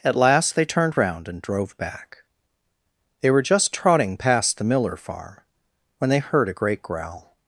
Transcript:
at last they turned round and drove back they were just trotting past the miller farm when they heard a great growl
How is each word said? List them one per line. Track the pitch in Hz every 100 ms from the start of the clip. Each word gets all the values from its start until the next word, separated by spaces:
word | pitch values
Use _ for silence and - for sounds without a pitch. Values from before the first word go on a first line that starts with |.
at | -
last | 123 127 143 -
they | -
turned | 156 - 165 147
round | 98 82 85
and | 87
drove | - 101 98 -
back | 90 - - - _ _ _ _ _ _ _ _ _ _
they | 135
were | 135
just | 131 196 -
trotting | - 190 165 101 92
past | 131 120 - -
the |
miller | 107 131 107
farm | 85 - 85 85 98 _ _ _ _ _ _
when | 131
they | 139
heard | - 151 98
a | 92
great | 104 104
growl | - 82 80 85 _ _